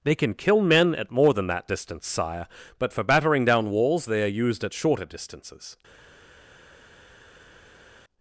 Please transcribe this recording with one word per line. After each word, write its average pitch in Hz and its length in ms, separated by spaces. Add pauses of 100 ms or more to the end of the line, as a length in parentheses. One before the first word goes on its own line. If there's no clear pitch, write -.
"They 151 120
can 123 180
kill 214 280
men 165 340
at - 160
more 139 200
than 101 160
that 87 200
distance, - 400
Sire, 85 400 (320)
but 123 120
for 113 120
battering 143 420
down 117 240
walls 127 360
they 107 180
are 104 140
used 120 260
at 101 100
shorter 131 320
distances. - 720 (2500)